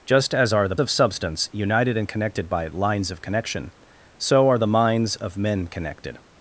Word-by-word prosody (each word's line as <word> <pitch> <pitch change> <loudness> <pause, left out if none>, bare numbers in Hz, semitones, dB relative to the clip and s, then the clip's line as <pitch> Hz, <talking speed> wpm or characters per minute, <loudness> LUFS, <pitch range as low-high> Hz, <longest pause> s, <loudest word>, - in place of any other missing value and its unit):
Just 135 0 +3
as 125 -4 +3
are 105 -2 +3
the 95 - -4
Of - - +1
Substance 80 0 +1
united 110 +4 +1
and 105 -3 -2
connected 105 -5 -4
by 85 -3 -3
"lines" 100 +2 -2
of 90 - -12
connection, - - -5 0.4
so 135 0 +4
are 125 -2 +5
the 110 -1 +1
minds 115 -1 +2
of 100 -5 -9
Men 100 -3 -2
connected. 80 -6 -10
105 Hz, 185 wpm, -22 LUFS, 95-115 Hz, 0.4 s, are